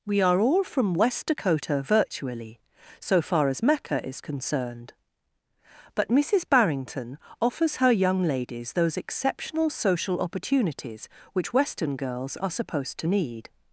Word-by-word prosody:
"We 205 -2 0
are 180 -1 +4
all 290 - +4
from 235 - 0
West 225 +7 +1
Dakota 160 - 0
virtually, 125 - -1 0.4
so 185 -3 +3
far 155 -4 +2
as 135 - -4
Mecca 260 - +1
is 130 +1 -8
concerned. 125 -4 -5 1.0
But - - -1
Missus 290 - +3
Barrington 140 - +1 0.2
offers 295 +7 +1
her 255 -1 +5
young 185 -4 +3
ladies 125 -6 -3
those 170 -3 +1
exceptional 315 +4 -1
social 185 - 0
opportunities 175 - -2 0.3
which 185 +2 -2
Western 180 - +1
girls 130 0 -5
are 195 -1 -3
supposed 150 - -4
to 160 - -3
need. 160 - -1
175 Hz, 135 wpm, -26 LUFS, -, 1.0 s, her